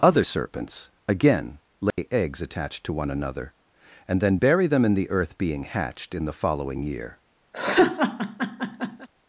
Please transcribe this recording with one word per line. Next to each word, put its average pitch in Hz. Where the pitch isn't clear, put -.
Other 151
serpents, -
again, 87
lay 98
eggs 82
attached 78
to 87
one 76
another, 67
and 98
then 98
bury 160
them 139
in 104
the 95
earth; 92
being 76
hatched -
in 80
the 76
following 71
year. 58